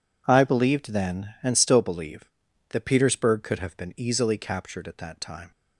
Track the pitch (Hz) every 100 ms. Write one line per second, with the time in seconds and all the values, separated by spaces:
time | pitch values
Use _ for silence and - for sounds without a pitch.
0 | _ _ - 131 135 127 127 143 - 104
1 | 92 92 101 - 131 117 - 127 98 87
2 | 78 76 _ _ _ _ _ 117 - 131
3 | 131 - 117 110 - 104 92 - 90 -
4 | 120 120 113 107 - 95 - 92 85 -
5 | 85 - - 82 82 _ _